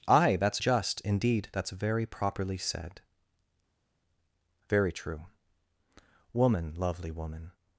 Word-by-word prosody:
"Aye, - - +8
that's 100 +3 +1
just, 120 +3 +2
indeed, 105 +1 +1
that's 95 -1 -3
very 110 +4 -1
properly 100 -3 -3
said. 95 - -5 1.7
Very 100 -4 +3
true. 80 -1 -8 1.1
'Woman, 110 -11 +3
lovely 90 -2 -3
woman. 80 +1 -10
95 Hz, 100 wpm, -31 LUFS, 85-105 Hz, 1.7 s, Aye